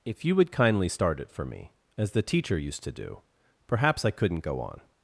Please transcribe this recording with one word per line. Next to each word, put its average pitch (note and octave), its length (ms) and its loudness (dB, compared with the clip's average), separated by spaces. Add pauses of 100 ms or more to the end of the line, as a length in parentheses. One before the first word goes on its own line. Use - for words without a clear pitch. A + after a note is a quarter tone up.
If - 220 -8
you F3+ 100 2
would F#3 160 6
kindly G#2+ 380 4
start E2 320 0
it C#2 100 -10
for - 140 -8
me, A1+ 300 -12 (240)
as G#2+ 140 -2
the G#2+ 100 2
teacher D#3+ 360 0
used C#2+ 260 -6
to C2+ 80 -6
do, G1+ 300 -12 (460)
perhaps C3+ 380 0
I G#2+ 60 2
couldn't F2 280 0
go C2+ 220 -4
on." G1+ 180 -10 (240)